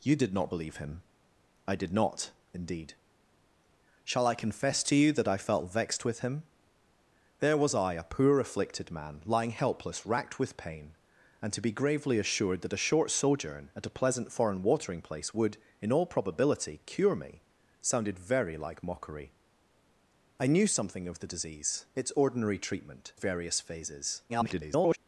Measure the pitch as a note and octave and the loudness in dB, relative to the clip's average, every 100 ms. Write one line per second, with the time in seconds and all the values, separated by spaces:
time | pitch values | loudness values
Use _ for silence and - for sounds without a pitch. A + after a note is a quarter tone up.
0 | B2 C#3+ A#2 F#2+ F2 F2 D#2+ - D2 E2 | 2 2 4 2 0 -2 -4 -8 -10 -10
1 | _ _ _ _ _ _ - G2 F#2 G2+ | _ _ _ _ _ _ -4 -2 0 2
2 | G2+ - - _ _ F2+ E2+ E2+ D2 - | 2 0 -12 _ _ -10 -6 -8 -8 -18
3 | _ _ _ _ _ _ _ _ _ _ | _ _ _ _ _ _ _ _ _ _
4 | - B2+ A#2+ A2+ A2 - C#3 - - C#3+ | -4 2 2 2 -2 0 0 0 4 6
5 | D3+ C3 G2+ G2 - G2+ F2 A2 G2 - | 6 4 2 0 2 0 2 -2 -2 -2
6 | A#2+ A2 B2 C#3+ - _ _ _ _ _ | -2 -2 -4 -4 -10 _ _ _ _ _
7 | _ _ _ _ D3 D3+ C#3+ B2 F#2 E2+ | _ _ _ _ 2 4 4 4 2 0
8 | D#2+ - C3+ C#3 A#2 G2+ F#2+ - - D#2+ | -6 4 6 6 2 -2 -2 -4 -8 -8
9 | D2+ D2 G#2+ A2+ A#2 A2+ B2+ - F2+ - | -8 -10 0 0 0 0 0 0 -6 -8
10 | F#2+ A#2 - - C3 - E2+ D#2+ D2+ - | -2 -2 -2 -4 -4 -4 -10 -10 -14 -20
11 | _ _ _ _ G#2+ G#2 A2+ G#2+ C#3 D3+ | _ _ _ _ -6 -2 -2 0 0 0
12 | C#3+ A2+ G2 - G2 F#2 F2+ G2+ - D#3 | 2 2 2 0 0 0 -2 -2 2 2
13 | - - C#3 C#3+ - C#2+ D2 - G#2+ - | 4 2 2 2 -2 -10 -12 -10 -10 0
14 | B2+ B2 A2 - A2+ F#2+ G2 D3 - E2+ | 0 0 -4 0 2 4 2 2 0 -8
15 | - D#2 - G#2+ G#2+ G#2+ _ _ G#2 C#3+ | -8 -8 -6 0 0 0 _ _ 0 0
16 | F3 - F#3 E3+ C#3 B2 - D#2 - - | 2 -2 -2 2 2 2 -4 -10 -8 0
17 | G3 A#2+ C#2 - _ _ _ _ - B2 | 2 2 -6 -16 _ _ _ _ -2 0
18 | G#2 F2+ F2+ C3 F#2 D#2 D#2 D#2+ F2 F2 | 0 -4 0 0 2 -4 -8 -8 -8 -8
19 | - D2+ C#2 _ _ _ _ _ _ _ | -8 -12 -12 _ _ _ _ _ _ _
20 | _ _ _ - C3 E3 G#3 - G2 F#2 | _ _ _ -2 4 6 4 2 -2 -6
21 | F2 E2+ G2 F2 D#2+ D#2 D2 - - - | -8 -8 -8 -8 -8 -6 -6 -6 -6 -6
22 | B2 - C3+ A#2+ G#2+ F#2+ - G2 - C2 | -2 2 2 2 0 0 -2 -6 -8 -18
23 | - - G2+ F2+ E2+ - - E2 D2+ D2 | -20 -6 -2 -2 -2 -4 -6 -10 -10 -8
24 | C#2+ - _ A#2 A#2 F2+ D2+ C#3 F3 - | -8 -8 _ -2 0 -2 0 2 2 2